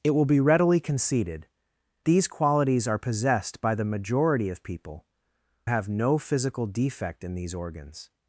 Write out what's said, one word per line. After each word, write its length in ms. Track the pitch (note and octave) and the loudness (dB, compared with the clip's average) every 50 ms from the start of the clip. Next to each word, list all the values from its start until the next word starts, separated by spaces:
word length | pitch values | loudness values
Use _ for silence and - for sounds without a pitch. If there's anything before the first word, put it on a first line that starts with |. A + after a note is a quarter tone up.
| - | 0
It 80 | D3 | 2
will 140 | C#3 D3+ D3+ | 2 2 4
be 140 | C3+ D3 C#3 | 4 4 4
readily 400 | C3+ D3 D#3 E3+ F3 E3+ F3 E3+ | 6 6 6 6 6 4 4 2
conceded 680 | - - C#3+ C3 - - C#3 A#2+ G2+ F2 D#2+ D#2 D2+ _ _ _ _ _ _ _ _ _ _ _ _ | 2 -2 -4 -2 -2 0 0 0 0 -2 -6 -10 -14 _ _ _ _ _ _ _ _ _ _ _ _
these 220 | D#3 E3 F#3+ F#3 | 4 4 4 2
qualities 600 | - - - D#3 C#3+ D3 D3 C#3+ C3+ C3 B2 G#2+ | 0 -2 0 2 4 4 4 4 4 2 2 2
are 120 | A#2 G#2+ | 0 -2
possessed 640 | G#2 - B2 A2+ G#2 A2+ C3+ B2+ G#2 - - - - | -2 -2 -4 -2 0 0 0 0 0 -2 -6 -12 -4
by 140 | - A2+ A2 | -2 -2 0
the 100 | G#2 G#2+ | 0 -2
majority 640 | G#2 G#2 G2+ G2 G2 A#2+ C3+ D#3 E3 D3 B2 G#2+ F#2+ | -2 -4 -4 -4 -2 0 0 2 2 2 0 0 -4
of 140 | F2+ - _ | -6 -8 _
people 420 | - F2+ E2 _ D#2+ D2+ D2+ _ _ _ _ _ _ _ _ _ _ _ _ _ | -10 -10 -10 _ -14 -16 -16 _ _ _ _ _ _ _ _ _ _ _ _ _
have 240 | A#2+ A#2+ A2 G2 G#2 | -4 -2 -2 -2 -4
no 300 | G#2 G#2 A2+ B2+ D3+ D3+ | -2 0 0 0 0 0
physical 480 | - - D3 C3 B2 C3+ - - A#2 | 0 -2 -2 -2 -2 -4 -4 -4 -6
defect 580 | G#2 F#2 A2+ C3 C#3 - - G2+ F2 E2 _ - | -4 -2 -2 -2 -2 -2 -6 -8 -8 -8 _ -10
in 100 | F2+ F2+ | -8 -8
these 200 | F2+ F2 E2+ F2+ | -6 -6 -8 -8
organs. 560 | F2+ F2 E2+ D#2+ D#2+ C#2+ D2 D#2 - - _ _ _ _ | -8 -8 -10 -10 -12 -16 -16 -18 -20 -20 _ _ _ _